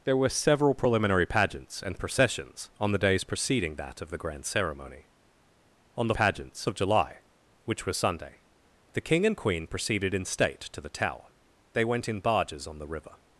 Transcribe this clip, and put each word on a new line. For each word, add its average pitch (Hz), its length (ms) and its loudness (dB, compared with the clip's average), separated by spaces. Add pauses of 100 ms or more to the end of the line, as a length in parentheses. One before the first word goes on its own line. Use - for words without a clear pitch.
There 135 140 2
were 131 120 4
several 147 440 4
preliminary 107 540 4
pageants 92 560 0
and 95 160 -6
processions - 800 -2
on 104 120 2
the 101 60 2
days 95 260 4
preceding 95 520 0
that 73 260 -10
of 85 80 -10
the 85 80 -8
grand 76 280 -8
ceremony. 69 600 -2 (920)
On 120 120 -2
the 110 80 2
pageants 92 560 -2
of 110 80 -2
July, 98 440 2 (440)
which - 220 -4
was 113 120 -2
Sunday, 90 440 -4 (540)
the - 80 -4
king 170 220 2
and 220 140 0
queen 85 300 -2
proceeded 98 480 -2
in 92 100 -2
state - 360 0
to - 200 -12
the - 80 -12
Tower. 76 360 -6 (480)
They 113 100 2
went 117 240 -2
in 107 140 -4
barges 85 440 0
on 76 140 -12
the 76 80 -10
river. 78 240 -10 (280)